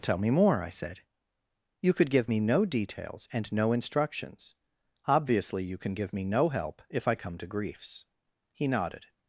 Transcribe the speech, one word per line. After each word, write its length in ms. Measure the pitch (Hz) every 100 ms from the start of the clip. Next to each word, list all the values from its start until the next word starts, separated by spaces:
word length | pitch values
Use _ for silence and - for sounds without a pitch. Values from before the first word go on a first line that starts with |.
"Tell 160 | - 90
me 120 | 107
more," 340 | 147 202 117
I 60 | 82
said. 320 | - 82 92 _ _ _ _ _ _ _ _
"You 120 | 180
could 180 | 175 151
give 200 | 135 117
me 100 | 110
no 260 | 107 143
details 640 | 208 131 101 - 85 - -
and 200 | 117 107
no 220 | 107 110
instructions. 800 | 120 - 147 151 - - - - _ _ _ _ _ -
Obviously 560 | 143 139 110 - 95
you 140 | 92 92
can 160 | 104
give 200 | 95 98
me 120 | 101
no 240 | 95 110 160
help 320 | 117 78 - -
if 180 | 127 -
I 80 |
come 220 | 113 101 85
to 100 | 90
griefs." 580 | 104 98 - - - - _ _ _ _
He 160 | _ 143
nodded. 400 | 123 85 - - _